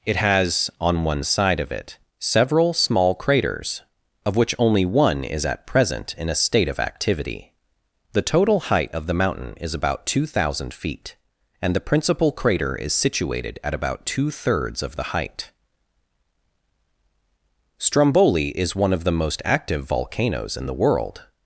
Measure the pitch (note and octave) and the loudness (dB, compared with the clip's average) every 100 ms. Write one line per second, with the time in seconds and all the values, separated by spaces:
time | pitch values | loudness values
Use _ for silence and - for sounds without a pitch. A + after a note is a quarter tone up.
0 | - G2 G#2 G2 F#2 - - _ E2+ E2+ | -2 0 2 4 2 0 -4 _ 0 2
1 | D#2+ D2 C#2 - G2 D#2+ C#2+ G#1 - - | 0 0 -2 0 2 0 -2 -6 -10 -20
2 | _ _ - G#2+ B2+ D#3 E3+ E3 - G2+ | _ _ 0 2 4 4 2 0 0 4
3 | F#2 F#2 - C#3 C#2 G1+ - - _ _ | 2 2 2 2 2 0 -8 -10 _ _
4 | _ _ G#2 G2 A#2 - A#2 G#2 F#2 A#2 | _ _ 0 2 2 4 4 4 4 4
5 | C3+ C#2 B1+ D2+ C#2+ - - C3+ G2+ A#1+ | 4 2 -4 -2 -2 -4 0 2 2 -2
6 | - - D#2+ D#2+ - A#2 E2+ - A#1 _ | -8 -6 -2 0 2 2 2 -2 -6 _
7 | - E2 C#2 G1+ - _ _ _ _ _ | -2 -2 -2 -8 -14 _ _ _ _ _
8 | _ G#2+ - E3 G3+ G3+ - F#2 C#2+ D#2+ | _ -2 2 2 4 2 2 0 0 -6
9 | D#2 F2 F#2+ - B1 - D#2+ D#2 D2 C2+ | -2 0 0 -2 -10 -8 -8 -2 -2 -2
10 | - C3+ D3+ - D#2 C#2+ C2 - D#2+ - | -2 -2 -2 -2 -2 -2 -8 -6 -8 -8
11 | - - _ _ _ _ F#2 F2+ - D3 | -14 -20 _ _ _ _ -2 -2 0 0
12 | - E3 D#3 - B2 F2+ C2+ - C2 - | 0 2 0 2 0 0 -2 -4 -4 -2
13 | D3 - D2+ B1 A#1 - - - C2 C2 | -2 -2 -2 -4 -6 -8 -6 -4 -4 -4
14 | - - D3 - - F2+ A#1 A1+ - - | -6 -4 -4 -2 -2 0 -2 -6 -6 -6
15 | - E2+ - - - _ _ _ _ _ | -4 -4 -6 -10 -16 _ _ _ _ _
16 | _ _ _ _ _ _ _ _ _ _ | _ _ _ _ _ _ _ _ _ _
17 | _ _ _ _ _ _ _ _ - D3 | _ _ _ _ _ _ _ _ 0 4
18 | D3 D3 F#3+ E2 C#2+ - F2 F#2+ G2 F#2 | 4 6 4 4 -2 -2 -2 0 2 2
19 | F2 E2 D#2 - - C#3+ - D2+ C2+ B1 | 2 0 0 -2 -2 -2 -2 -6 -2 -4
20 | C2 - A#2 C2+ G#1+ - C2 C2 B2+ E2 | -4 -4 -2 -2 -6 -8 -6 0 0 0
21 | G1+ - - _ | -2 -12 -20 _